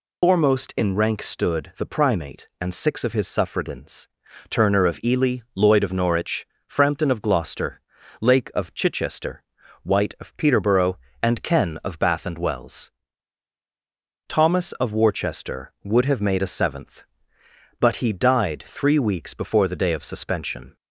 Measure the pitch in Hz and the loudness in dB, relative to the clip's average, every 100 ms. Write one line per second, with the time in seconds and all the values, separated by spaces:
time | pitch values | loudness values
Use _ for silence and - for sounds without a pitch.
0 | _ _ 175 180 147 131 - - 107 95 | _ _ 2 4 2 0 -2 -2 -2 0
1 | 110 107 - - 98 82 78 - 98 - | 0 -2 -6 -2 -2 -2 -6 -10 -6 0
2 | 143 101 71 - - _ 90 - 156 - | 0 0 -4 -14 -20 _ -4 -2 -2 -2
3 | 117 113 98 - 92 92 76 65 71 - | -4 -2 -2 -2 -2 -4 -6 -8 -10 -12
4 | - _ _ - - - 104 101 90 85 | -12 _ _ -20 -4 2 4 6 2 2
5 | 117 127 131 127 _ - 104 107 95 92 | -2 2 0 -2 _ 2 6 6 2 0
6 | 90 85 - - - _ _ - 143 143 | 2 0 -2 -8 -10 _ _ 0 0 2
7 | 143 113 107 90 80 - 80 - _ _ | -2 0 0 0 0 -6 -8 -8 _ _
8 | - - 113 131 - - 95 - 175 - | -20 -2 2 2 2 -6 -6 -4 -4 -2
9 | 73 - 69 - _ _ _ - 87 98 | -6 -4 -8 -10 _ _ _ -16 0 0
10 | 104 - - - 151 120 98 95 90 92 | 0 -6 -18 -2 2 2 2 2 2 -2
11 | _ _ 117 120 - 170 92 76 - 82 | _ _ -2 -2 0 0 0 -4 -8 -2
12 | 92 85 95 82 85 64 62 - - _ | 0 0 -6 -4 -4 -4 -8 -8 -8 _
13 | _ _ _ _ _ _ _ _ _ _ | _ _ _ _ _ _ _ _ _ _
14 | _ _ _ - 160 180 175 - 120 107 | _ _ _ 2 2 2 -2 -4 -2 2
15 | 110 - 90 - - 65 65 _ 101 113 | 2 2 -6 -6 -8 -10 -12 _ 0 0
16 | 127 127 101 95 92 - 85 67 67 - | 2 0 0 0 0 0 -2 -4 -14 -20
17 | _ _ _ _ _ _ _ _ 120 - | _ _ _ _ _ _ _ _ 0 2
18 | 120 95 127 127 92 73 - - 143 151 | -4 2 2 2 0 -4 -12 -2 0 2
19 | 113 90 - - 98 110 92 82 92 80 | 0 -2 -6 -8 0 2 2 0 0 0
20 | - - - 87 76 58 67 _ _ | -4 -8 -4 -4 -4 -10 -14 _ _